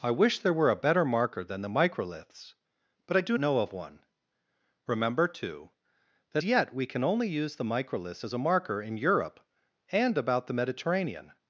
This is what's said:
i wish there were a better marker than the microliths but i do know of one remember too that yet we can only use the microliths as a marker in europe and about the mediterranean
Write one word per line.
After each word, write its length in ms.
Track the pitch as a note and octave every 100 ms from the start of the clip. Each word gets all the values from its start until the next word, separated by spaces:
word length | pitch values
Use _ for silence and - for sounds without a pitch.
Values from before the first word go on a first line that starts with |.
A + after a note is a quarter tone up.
i 80 | A#2+
wish 280 | A#2+ A3+ -
there 140 | F#3+
were 160 | D#3+ D3
a 60 |
better 300 | G#2 C#3+ F3
marker 380 | D3 A#2+ A#2+ -
than 180 | F2 G2
the 80 | G2+
microliths 840 | A#2 F3 F3+ F2+ E2 D#2+ - - - _ _ _ _ -
but 60 | F#3
i 40 |
do 160 | F#3 A#3
know 220 | D3 C3+
of 100 | G#2
one 300 | F#2 D2+ D2 _ _ _ _ _ _ _ _
remember 440 | - A2+ A2+ B2 E3+
too 420 | - F#2+ D2+ D#2+ _ _ _ _ _ _
that 100 | D3+
yet 300 | F3 B3 -
we 140 | B2 C3+
can 160 | B2
only 260 | C3+ A3+ A3+
use 260 | D3+ D3+
the 80 | -
microliths 640 | A2+ A#2+ B2+ A2 F2 F2
as 100 | A2+
a 60 | A#2+
marker 420 | C#3+ F#3 - G#2
in 160 | G#2 A2
europe 440 | C#3+ F#3 D#2+ - _ _ _ _ _
and 260 | G3 B3 E3+
about 300 | B2 B2 -
the 60 |
mediterranean 800 | B2 B2 B2 E3 F#3 E3+ D#2+ D2 -